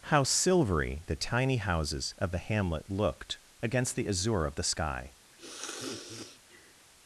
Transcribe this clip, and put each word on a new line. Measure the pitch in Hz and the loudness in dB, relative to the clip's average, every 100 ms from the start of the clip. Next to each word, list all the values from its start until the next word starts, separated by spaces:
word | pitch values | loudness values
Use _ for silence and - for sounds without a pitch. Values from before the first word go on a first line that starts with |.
How | - 151 | 4 4
silvery | 135 - - 185 117 82 64 69 - | 6 4 6 6 6 4 2 -4 -4
the | 80 | -4
tiny | - 120 131 127 | 0 0 2 2
houses | 95 82 76 71 - - | 2 0 0 -4 -6 -4
of | 90 | -4
the | 87 | -4
hamlet | - 107 95 78 - | -2 0 0 -2 -4
looked | 98 98 - - - - - | 0 0 -2 -12 -12 -14 -8
against | 117 123 127 - | -2 0 0 -2
the | 107 | -2
azure | 92 107 104 76 | 0 2 2 0
of | |
the | - | -2
sky! | 82 - 78 64 64 - - - - - 135 - 127 110 - 113 113 - - - - - - - | -4 -2 -4 -4 -10 -18 -20 -20 -16 -12 -12 -10 -10 -10 -12 -14 -16 -20 -20 -20 -20 -20 -20 -20